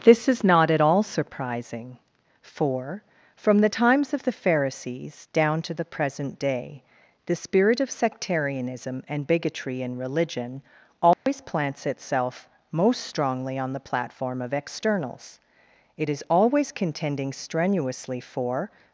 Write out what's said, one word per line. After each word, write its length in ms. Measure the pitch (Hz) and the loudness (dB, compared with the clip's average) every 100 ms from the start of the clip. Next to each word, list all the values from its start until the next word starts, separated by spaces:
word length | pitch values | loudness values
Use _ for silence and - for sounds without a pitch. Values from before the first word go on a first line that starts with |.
This 240 | - 233 - | 10 8 6
is 160 | 247 | 2
not 280 | 190 170 160 | 4 6 6
at 100 | 156 | 4
all 220 | 151 185 | 4 4
surprising, 920 | - - 147 - 127 120 120 117 123 127 _ _ _ _ | 0 -4 -6 -6 -6 -6 -8 -12 -12 -18 _ _ _ _
for, 600 | - - 151 131 131 202 _ _ _ | -20 -4 -2 -2 -6 -12 _ _ _
from 240 | _ - 208 | _ 4 4
the 100 | 208 | 4
times 460 | 214 233 277 285 | 4 4 4 2
of 100 | 277 | -2
the 80 | - | -4
Pharisees 960 | - 190 160 135 - 127 123 147 - - | -2 2 2 0 -4 -10 -10 -12 -14 -4
down 260 | 160 156 160 | 0 2 0
to 100 | - | -4
the 100 | 165 | -6
present 540 | 160 - 143 - 139 - | -6 -2 -4 -2 -8 -4
day, 460 | 139 127 143 147 _ _ _ _ - | -4 -2 -6 -16 _ _ _ _ -6
the 100 | 175 | -6
spirit 460 | - 190 196 240 | 0 2 4 2
of 80 | 262 | -2
sectarianism 1120 | - 226 - - 170 143 135 123 127 131 127 - | 0 -2 -2 -2 -2 0 -4 -6 -6 -8 -8 -6
and 180 | 147 139 | -8 0
bigotry 540 | 165 160 - 135 127 | 0 0 -4 -8 -6
in 160 | 123 123 | -6 -6
religion 640 | 127 147 165 - 120 135 _ _ _ _ | -4 -2 -2 -4 -8 -12 _ _ _ _
always 400 | 170 180 269 277 | 2 4 0 -4
plants 440 | - 165 143 135 147 | -6 -4 -4 -4 -6
itself 600 | 127 - 135 127 - - _ _ | -6 -2 -2 -2 -6 -20 _ _
most 340 | 156 208 247 - | 0 2 0 -6
strongly 520 | - 135 131 131 131 | -4 -2 -2 -4 -4
on 160 | 131 | -6
the 60 | 135 | -6
platform 600 | - 127 127 - 127 127 | -4 -6 -6 -6 -6 -4
of 140 | 123 | -4
externals. 840 | 143 - - 220 202 127 - - - _ _ _ _ _ - | -6 -6 -6 -2 -2 -4 -10 -20 -20 _ _ _ _ _ -6
It 100 | 151 | -4
is 160 | 143 | -4
always 480 | - 170 226 285 285 | 0 4 4 2 -2
contending 640 | - 180 - 156 139 135 | -2 -4 -2 -4 -2 -6
strenuously 880 | - - 160 180 196 131 127 - 127 | -8 -6 -2 0 0 -2 -6 -8 -10
for 480 | - - 123 131 196 _ _ | -8 -6 -4 -4 -6 _ _